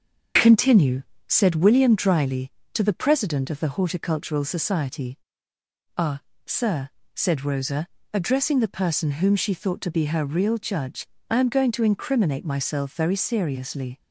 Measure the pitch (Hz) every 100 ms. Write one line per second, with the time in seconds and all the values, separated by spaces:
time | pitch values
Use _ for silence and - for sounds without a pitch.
0 | _ _ _ - 226 220 262 226 135 131
1 | - - - - 190 160 190 254 262 214
2 | 196 170 135 131 131 _ - - 202 -
3 | 277 302 170 143 131 147 151 135 185 165
4 | - 156 - 147 143 170 - 180 139 -
5 | 123 131 _ _ _ _ _ _ _ -
6 | 160 139 _ - - - 233 156 139 _
7 | - - - 147 143 139 135 143 165 -
8 | _ 208 170 262 - 277 226 - 180 -
9 | 151 143 196 202 - 185 196 175 180 165
10 | 147 160 143 160 208 226 - 175 135 -
11 | - - _ 240 254 269 262 226 220 202
12 | - 269 170 139 156 139 - 147 139 -
13 | 160 190 - 226 165 131 127 139 127 127
14 | _